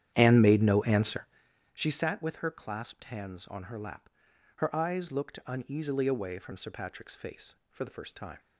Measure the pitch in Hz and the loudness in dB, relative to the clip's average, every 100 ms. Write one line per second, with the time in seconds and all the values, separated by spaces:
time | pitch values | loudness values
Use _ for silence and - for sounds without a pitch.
0 | _ - 120 120 107 107 107 101 117 104 | _ 6 8 10 8 8 6 4 4 2
1 | 110 - - _ _ _ _ - 156 - | 2 -4 -12 _ _ _ _ -6 -4 -2
2 | 160 185 160 - 165 - - 107 117 - | -4 -4 -8 -6 -8 -8 -10 -10 -10 -16
3 | - 110 98 90 - 98 92 110 104 - | -12 -10 -10 -12 -12 -12 -10 -10 -10 -14
4 | _ _ _ _ _ - 156 156 170 185 | _ _ _ _ _ -6 -4 -2 -4 -4
5 | 180 135 143 - - 127 123 143 151 139 | -4 -6 -6 -12 -10 -10 -6 -8 -4 -2
6 | 131 127 92 90 - 98 - - 92 - | 0 0 -4 -8 -12 -12 -12 -10 -10 -12
7 | - - - - - _ _ _ 123 - | -18 -12 -12 -12 -20 _ _ _ -10 -10
8 | - - 95 73 _ | -14 -14 -14 -14 _